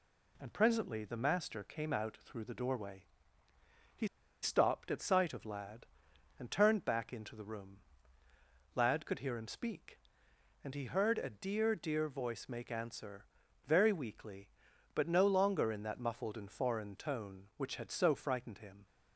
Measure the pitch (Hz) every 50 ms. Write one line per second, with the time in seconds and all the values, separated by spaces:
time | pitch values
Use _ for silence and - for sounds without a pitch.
0 | _ _ _ _ _ _ _ - - 117 - - 208 240 226 226 - - 113 110
1 | 107 101 120 113 120 143 170 180 - - - 110 98 - - - 151 156 143 107
2 | 107 113 - - - - - 117 107 117 117 101 123 127 131 113 101 98 98 95
3 | - _ _ _ _ _ _ _ _ _ _ _ - _ - - - - _ -
4 | 226 202 _ _ _ _ _ _ - - - - 123 113 135 - - - 156 -
5 | - - 190 185 185 160 - 107 - 110 104 101 101 101 107 120 - - - -
6 | _ - - - - - - - 139 117 - - 208 214 220 196 - - 117 117
7 | 117 - 123 110 110 - - 107 104 104 110 104 98 98 98 98 - - - -
8 | _ - - _ _ - - _ - _ _ - _ _ _ 127 120 120 139 160
9 | - - - - 127 135 120 117 113 113 - - - 233 196 - _ - - _
10 | _ _ _ _ _ _ _ _ _ _ _ _ - 139 131 147 135 110 110 185
11 | 202 220 226 - - 131 107 - - 190 202 214 220 226 220 170 - 160 151 156
12 | 156 151 127 139 127 120 117 - - - 127 120 120 - 120 113 117 117 - -
13 | - 104 101 98 - _ _ _ _ _ _ _ _ 135 151 175 208 220 202 165
14 | 135 110 - - - 110 98 98 101 _ _ _ _ - _ _ _ _ _ -
15 | 151 165 165 180 196 202 196 185 196 202 196 160 123 110 107 104 104 107 - -
16 | 120 117 113 - 123 110 104 117 101 98 - - 131 123 117 110 104 104 98 -
17 | - 156 139 120 104 98 95 95 95 - _ - 139 - - - 113 - - -
18 | 185 165 143 - - 143 127 123 - 123 101 - 113 98 98 101 104 _ _ _
19 | _ _ _